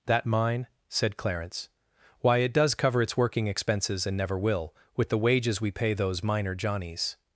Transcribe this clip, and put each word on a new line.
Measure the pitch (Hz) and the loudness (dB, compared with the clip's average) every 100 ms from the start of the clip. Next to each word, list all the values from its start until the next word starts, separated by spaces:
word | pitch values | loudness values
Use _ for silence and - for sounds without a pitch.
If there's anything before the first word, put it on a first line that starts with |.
"That | - 117 | 2 0
mine?" | 117 110 113 120 127 _ _ | 2 0 0 -2 -6 _ _
said | - 110 - | -2 -2 -2
Clarence. | 107 87 85 - - _ _ _ - _ | -4 -4 -6 -10 -14 _ _ _ -20 _
"Why, | 123 120 | 2 2
it | 127 | 2
does | 147 151 | 4 2
cover | - 139 120 | 2 2 2
its | 113 - | 0 2
working | 120 - 107 | 0 0 -2
expenses | 98 - 104 - 95 | -2 -2 0 -2 -2
and | 98 98 | -2 -2
never | 95 95 | -2 0
will, | 107 95 80 _ _ | 0 0 -4 _ _
with | - 113 | -4 0
the | 113 | 2
wages | 113 127 117 104 | 4 2 2 0
we | 107 | -2
pay | - 113 | 0 -2
those | 104 95 90 | 2 0 0
miner | 107 107 98 | 0 0 -2
johnnies!" | 92 107 101 85 85 - - _ | -2 -2 -2 -6 -6 -8 -8 _